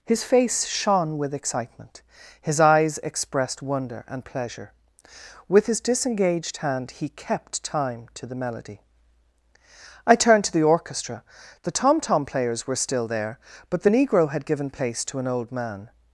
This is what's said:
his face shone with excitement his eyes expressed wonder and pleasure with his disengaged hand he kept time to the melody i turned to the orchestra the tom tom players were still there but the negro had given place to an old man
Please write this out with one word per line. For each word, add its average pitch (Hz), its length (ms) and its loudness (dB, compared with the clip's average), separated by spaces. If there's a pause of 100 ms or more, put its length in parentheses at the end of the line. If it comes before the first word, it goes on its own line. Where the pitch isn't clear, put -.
his 226 200 0
face 247 420 2
shone 165 540 0
with 143 140 -4
excitement - 680 -8 (400)
his 151 180 -2
eyes 156 440 6
expressed - 580 -4
wonder 131 460 -6
and 127 180 -10
pleasure 117 480 -8 (800)
with 202 180 6
his 226 140 0
disengaged 202 800 0
hand 131 340 -4
he - 160 -6
kept - 560 -8
time 120 500 -4
to - 140 -12
the 123 80 -10
melody 113 460 -8 (1200)
i 233 80 8
turned 220 320 4
to - 60 -6
the 160 120 2
orchestra 147 600 0 (400)
the 180 80 -4
tom 294 280 2
tom 156 260 0
players 120 420 -4
were 131 80 -2
still 120 320 -4
there 110 320 -6 (300)
but 175 120 -4
the 202 80 6
negro 202 440 4
had 147 140 -6
given 143 240 -2
place 123 360 -6
to - 140 -8
an 127 100 -4
old 123 240 -4
man 117 360 -8 (240)